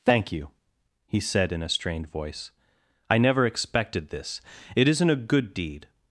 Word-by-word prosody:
"Thank 120 Hz, -6 st, +4 dB
you," 75 Hz, -3 st, -7 dB, 0.6 s
he 105 Hz, -, 0 dB
said 95 Hz, -3 st, +1 dB
in 85 Hz, -2 st, -4 dB
a 80 Hz, -, -7 dB
strained 80 Hz, -3 st, -2 dB
voice; 75 Hz, -1 st, -8 dB, 0.6 s
"I 115 Hz, -, +6 dB
never 130 Hz, +2 st, +5 dB
expected 110 Hz, -7 st, -2 dB
this. -, -, -8 dB, 0.3 s
It 125 Hz, +4 st, +6 dB
isn't 155 Hz, +3 st, +5 dB
a 155 Hz, -, +5 dB
good 125 Hz, -4 st, 0 dB
deed. 75 Hz, -5 st, -7 dB
105 Hz, 165 wpm, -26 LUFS, 80-125 Hz, 0.6 s, I